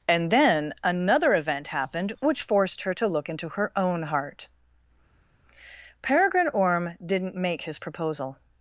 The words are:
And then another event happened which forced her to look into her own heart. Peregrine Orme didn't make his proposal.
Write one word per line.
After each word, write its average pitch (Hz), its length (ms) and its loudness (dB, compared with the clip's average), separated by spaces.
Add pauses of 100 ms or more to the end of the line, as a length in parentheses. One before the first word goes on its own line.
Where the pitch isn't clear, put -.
And 170 240 2
then 190 420 4 (100)
another 196 520 2
event 147 320 -2
happened 165 540 -4
which 294 200 0
forced 196 400 0
her 190 140 -2
to 226 120 -2
look 156 220 -2
into 160 200 -8
her 202 260 -4
own 180 280 0
heart. 147 440 -6 (1500)
Peregrine 359 460 2
Orme 175 560 0
didn't 185 320 -2
make 180 300 -2
his 156 160 -8
proposal. 151 580 -6 (240)